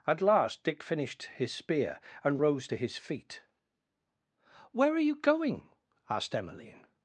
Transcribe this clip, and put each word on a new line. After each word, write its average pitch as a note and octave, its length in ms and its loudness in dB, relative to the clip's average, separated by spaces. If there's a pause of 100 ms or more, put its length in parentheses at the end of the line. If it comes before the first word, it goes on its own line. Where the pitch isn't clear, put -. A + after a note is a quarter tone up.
At D#3 140 2
last F#3+ 420 4
Dick D#3 180 -4
finished D3 420 -4
his - 280 -4
spear B2 480 -2 (240)
and C#3+ 180 2
rose D3 280 2
to B2 80 -4
his A#2 240 -6
feet. - 440 -12 (1300)
"Where C#4+ 220 4
are E4 60 0
you D4+ 160 2
going?" D4 540 0 (400)
asked - 260 -2
Emmeline. - 500 -10 (180)